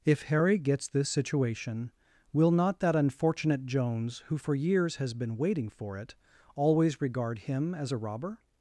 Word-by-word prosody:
If 150 -3 +3
Harry 165 +8 +4
gets 140 -6 0
this 140 0 0
situation, 120 -5 -2 0.4
will 160 +3 +5
not 175 +2 +3
that 170 -3 +3
unfortunate 155 -1 +1
Jones, 120 -2 -2
who 155 - -3
for 145 +1 -2
years 170 +2 +1
has 130 -4 -4
been 115 -1 -5
waiting 150 - -1
for 100 -2 -10
it, 105 +4 -12 0.4
always 155 0 +3
regard 120 -4 -3
him 140 - -3
as 145 -6 -6
a 135 - -1
robber?' 115 - -7
140 Hz, 165 wpm, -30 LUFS, 120-160 Hz, 0.4 s, will